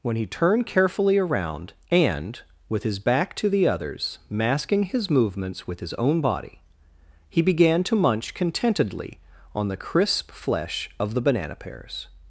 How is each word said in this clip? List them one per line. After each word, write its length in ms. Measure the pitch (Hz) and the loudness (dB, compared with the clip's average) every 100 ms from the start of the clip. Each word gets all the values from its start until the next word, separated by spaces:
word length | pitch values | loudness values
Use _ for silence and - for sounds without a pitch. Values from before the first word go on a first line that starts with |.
When 140 | 120 | -2
he 100 | 113 | -2
turned 400 | 104 - 170 226 | -4 0 2 2
carefully 520 | 240 190 185 - 196 196 | 2 2 2 2 2 2
around, 560 | 180 120 82 76 87 - _ | 2 0 -2 -4 -10 -16 _
and, 500 | 175 135 76 82 123 - - - | 2 4 0 -6 -10 -16 -20 -4
with 140 | 107 | -2
his 140 | 113 98 | -2 -2
back 380 | 120 131 175 | 0 2 0
to 140 | - 208 | -2 0
the 180 | 196 165 | 2 2
others, 500 | 87 76 - - - - | 0 -4 -6 -10 -10 -6
masking 540 | 107 113 143 - 202 | -2 0 0 0 0
his 280 | 196 254 190 | 0 -2 2
movements 560 | 143 110 95 95 92 - | 2 2 0 -6 -6 -8
with 120 | 87 | -8
his 140 | 85 | -8
own 280 | - 123 165 | -2 0 2
body, 400 | 143 80 - - _ _ _ _ - - _ | 0 -2 -6 -18 _ _ _ _ -20 -20 _
he 120 | - | 0
began 420 | 165 165 165 170 | 2 4 4 4
to 120 | 180 | 2
munch 380 | 220 156 110 - | 2 2 2 -4
contentedly 840 | - 175 - 240 208 107 87 82 - - - - | -2 -2 0 0 2 0 -2 -10 -14 -20 -20 -10
on 140 | - 101 | -4 -4
the 100 | 95 | -4
crisp 540 | - 165 208 - - | -2 0 2 -2 -6
flesh 580 | - - 92 78 - - - | -8 -2 -2 -2 -8 -10 -6
of 140 | 107 | -2
the 80 | 117 | 0
banana 340 | 135 113 76 | 0 0 -4
pears. 520 | - - 60 - - - - - | -8 -12 -14 -14 -14 -14 -20 -20